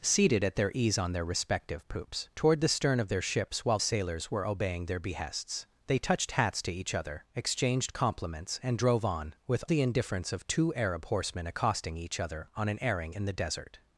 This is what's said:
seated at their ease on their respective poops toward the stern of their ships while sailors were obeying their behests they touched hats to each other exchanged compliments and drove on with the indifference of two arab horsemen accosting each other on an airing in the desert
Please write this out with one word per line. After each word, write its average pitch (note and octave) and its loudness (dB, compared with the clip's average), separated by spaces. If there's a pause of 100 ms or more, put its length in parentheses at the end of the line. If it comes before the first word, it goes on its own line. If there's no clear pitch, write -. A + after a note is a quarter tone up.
seated D3 4
at G2 0
their G2+ 2
ease A2+ 2
on F2+ 0
their F2 0
respective - -2
poops - -6
toward D#3 4
the D#3+ 4
stern C#3 2
of G#2 -2
their F#2+ 2
ships - -2
while A2+ 4
sailors F2 -2
were G2 -2
obeying F2+ -2
their F2+ -2
behests - -6 (200)
they C3+ 2
touched - 0
hats A2+ 2
to F#2 -4
each F#2 -4
other D2+ -4 (100)
exchanged B2+ 0
compliments F2 -2
and B2 0
drove A#2+ 4
on D#2 -2 (120)
with B2 0
the D3+ 4
indifference A2+ 0
of F#2+ -6
two D#3+ 2
arab F#2 -2
horsemen F2+ -2
accosting F2 -2
each E2+ -6
other D#2 -6
on G#2+ -2
an G#2 -2
airing F2 -2
in G2 -2
the G2 0
desert - -6 (180)